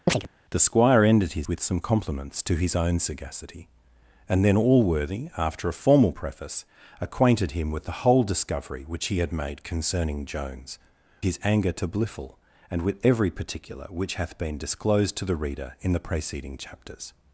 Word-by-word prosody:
The -, -, -1 dB
squire 115 Hz, -1 st, +7 dB
ended 105 Hz, -4 st, +5 dB
his 80 Hz, -2 st, -6 dB
with 85 Hz, -1 st, -4 dB
some 90 Hz, -, 0 dB
compliments 80 Hz, -11 st, -2 dB
to 90 Hz, -, 0 dB
his 90 Hz, +2 st, -1 dB
own 85 Hz, 0 st, +1 dB
sagacity; 80 Hz, -5 st, -7 dB, 0.6 s
and 95 Hz, +1 st, +2 dB
then 100 Hz, -1 st, +5 dB
Allworthy, 110 Hz, -, +3 dB
after 80 Hz, -1 st, -3 dB
a -, -, -4 dB
formal 135 Hz, -8 st, +6 dB
preface, 85 Hz, -, -8 dB, 0.4 s
acquainted 120 Hz, -7 st, +2 dB
him 80 Hz, -3 st, -4 dB
with 80 Hz, +2 st, -6 dB
the 100 Hz, -, -7 dB
whole 125 Hz, +1 st, +7 dB
discovery 95 Hz, -, -4 dB
which 85 Hz, +3 st, -5 dB
he 100 Hz, -, -2 dB
had 85 Hz, 0 st, -1 dB
made 75 Hz, -3 st, -6 dB
concerning 80 Hz, -3 st, -3 dB
Jones, 65 Hz, -2 st, -9 dB, 0.4 s
his 90 Hz, -2 st, -2 dB
anger 105 Hz, -3 st, +2 dB
to 90 Hz, +1 st, -5 dB
Blifil, 105 Hz, +4 st, -5 dB, 0.3 s
and 85 Hz, -1 st, -3 dB
with 100 Hz, +3 st, -3 dB
every 115 Hz, -7 st, +4 dB
particular -, -, -10 dB
which 95 Hz, +2 st, -4 dB
hath -, -, -7 dB
been 75 Hz, -2 st, -5 dB
disclosed 105 Hz, +5 st, 0 dB
to 100 Hz, -, -3 dB
the 95 Hz, -2 st, -1 dB
reader 75 Hz, -3 st, -7 dB
in 95 Hz, -, -2 dB
the 85 Hz, -2 st, 0 dB
preceding 70 Hz, -1 st, -6 dB
chapters. -, -, -13 dB
90 Hz, 170 wpm, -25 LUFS, 80-105 Hz, 0.6 s, squire